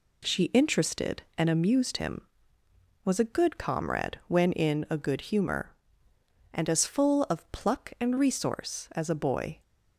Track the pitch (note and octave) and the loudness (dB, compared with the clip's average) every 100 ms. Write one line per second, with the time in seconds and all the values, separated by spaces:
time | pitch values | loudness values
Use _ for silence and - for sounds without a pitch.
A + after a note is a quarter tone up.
0 | _ _ - - F3 B3 D4+ - D#3+ - | _ _ -6 0 4 4 4 2 0 -2
1 | - - - - E3 E3 F3 C4 B3+ - | -6 -6 -10 -2 2 2 4 2 0 -4
2 | D2+ - _ _ _ _ _ _ _ _ | -6 -6 _ _ _ _ _ _ _ _
3 | - F#3 A3+ - E4+ - - C3 C2+ G#1 | -2 2 2 2 2 0 -4 -2 -2 -2
4 | G1+ - _ F3 F3+ - D#3 D3 - D#3 | -4 -8 _ 2 4 2 0 0 -2 -4
5 | D3+ C3+ - G#3 F3 C#2+ - _ _ _ | -2 -4 -2 -2 0 -2 -6 _ _ _
6 | _ _ _ _ _ - E3 D#3+ - - | _ _ _ _ _ -4 0 0 0 2
7 | C#4+ C#4+ - - _ - G3 B3+ - - | 2 2 0 -2 _ -4 -2 -2 -6 -6
8 | B3 B3+ C#4 - C3+ - - - - - | -2 2 0 0 -4 -4 -8 -12 -8 -6
9 | D#3+ D3+ D3 B2 - D#3 _ _ _ | -4 -2 0 -2 -4 -10 _ _ _